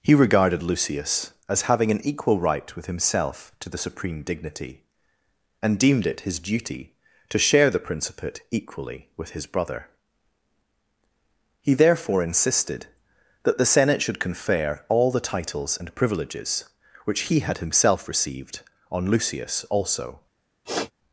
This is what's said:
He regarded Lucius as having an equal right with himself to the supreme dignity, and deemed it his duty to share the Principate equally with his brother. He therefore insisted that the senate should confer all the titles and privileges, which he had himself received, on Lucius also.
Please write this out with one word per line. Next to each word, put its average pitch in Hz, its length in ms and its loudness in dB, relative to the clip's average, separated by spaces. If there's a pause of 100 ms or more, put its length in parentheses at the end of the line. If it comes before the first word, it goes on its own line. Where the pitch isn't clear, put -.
He 147 120 8
regarded 95 480 6
Lucius 80 680 -4 (140)
as 98 160 0
having 113 280 2
an 107 120 0
equal 123 360 0
right 78 360 -2
with 85 120 -12
himself 87 720 -2
to - 100 -12
the - 80 -8
supreme 80 460 -8
dignity, 73 600 -8 (760)
and 107 180 2
deemed 127 280 6
it - 140 -4
his 85 180 -4
duty 85 540 -6 (340)
to - 100 -2
share 143 320 6
the 90 120 0
Principate - 680 -8
equally 65 680 -6
with 80 140 -10
his 78 140 -8
brother. 85 440 -4 (1700)
He 143 120 2
therefore 135 500 4
insisted - 640 -2 (560)
that - 140 2
the 127 80 4
senate 139 360 4
should - 180 -4
confer 80 680 -2
all 120 220 2
the 123 100 0
titles 80 580 -6
and 85 160 -12
privileges, 85 680 -2 (400)
which - 180 -2
he 160 180 0
had - 180 -4
himself 92 480 2
received, 67 540 -6 (300)
on 90 200 -2
Lucius - 540 -2
also. 65 560 -6 (920)